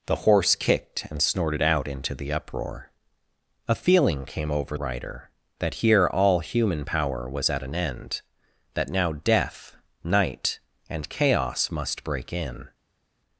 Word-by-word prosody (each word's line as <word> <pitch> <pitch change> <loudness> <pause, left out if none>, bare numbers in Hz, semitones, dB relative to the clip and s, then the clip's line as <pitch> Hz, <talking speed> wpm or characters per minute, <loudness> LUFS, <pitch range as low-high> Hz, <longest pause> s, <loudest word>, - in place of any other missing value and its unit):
The - - +1
horse 100 -4 +6
kicked - - 0
and 75 -1 -5
snorted 85 -3 +2
out 80 -2 +3
into 70 -2 -4
the 70 +1 -5
uproar; 65 -4 -6 0.8
a 115 - +3
feeling 140 - +3
came 75 +2 -5
over 75 0 -2
rider 65 -4 -7 0.3
that - - -2
here 110 -5 +5
all 95 -2 +3
human 90 -5 0
power 70 -6 -2
was 70 0 +1
at 70 -1 -2
an 65 +2 -8
end; 85 -7 -3 0.5
that - - -2
now 90 -3 +1
death, 75 0 0 0.3
night, 95 +2 +1 0.3
and 75 -2 -5
chaos - - +1
must - - -4
break 70 -2 -5
in. 80 -8 -6
75 Hz, 145 wpm, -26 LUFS, 70-90 Hz, 0.8 s, horse